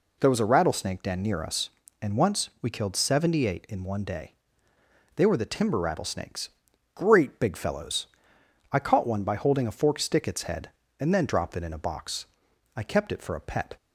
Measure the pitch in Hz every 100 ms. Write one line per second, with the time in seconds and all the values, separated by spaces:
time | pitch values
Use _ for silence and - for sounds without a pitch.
0 | _ _ 139 120 104 139 175 - 98 92
1 | 98 92 104 87 85 - - _ - _
2 | 104 107 190 208 - _ 117 - 101 -
3 | - 139 170 160 113 87 - 95 92 98
4 | 98 82 - _ _ _ _ _ _ _
5 | _ - 196 160 104 - 214 117 82 80
6 | - - - - - _ _ _ _ -
7 | 185 208 139 _ 113 - 85 71 - -
8 | - _ _ _ _ _ _ 139 - 269
9 | 120 107 101 104 143 135 117 - 151 147
10 | - 160 107 - - 80 - _ _ _
11 | 147 196 147 95 85 90 85 80 85 80
12 | - - - _ _ _ _ - - 208
13 | 208 87 - 80 - - - - _